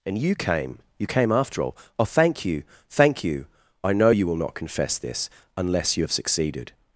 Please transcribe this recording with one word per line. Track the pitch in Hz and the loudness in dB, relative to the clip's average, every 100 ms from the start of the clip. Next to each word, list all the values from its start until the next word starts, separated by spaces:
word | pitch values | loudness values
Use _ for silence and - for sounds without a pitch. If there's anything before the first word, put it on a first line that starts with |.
"And | - 101 | -4 -2
you | 156 | -2
came | 196 - 80 65 60 _ _ | -2 0 -2 -2 -10 _ _
you | 101 | -2
came | 131 113 | 2 4
after | 117 135 - | 2 0 -4
all! | 65 - - - | -4 -6 -12 -2
Oh, | |
thank | 110 - 165 151 | 2 4 2 0
you, | 95 76 - - _ | -4 -4 -6 -20 _
thank | - 143 135 | 4 4 4
you! | 87 71 69 _ _ _ | -4 -4 -8 _ _ _
I | 95 | -2
know | 101 113 | 4 6
you | 107 87 | 6 2
will | 82 | 0
not | 80 | -4
confess | - 80 - 69 - | -6 -8 -4 -4 -4
this | 60 - - - _ - | -6 -8 -10 -14 _ -4
unless | 90 90 - - | 0 0 0 -2
you | |
have | 80 | -2
succeeded. | - - - 78 67 60 _ _ | -4 -4 -2 -2 -4 -12 _ _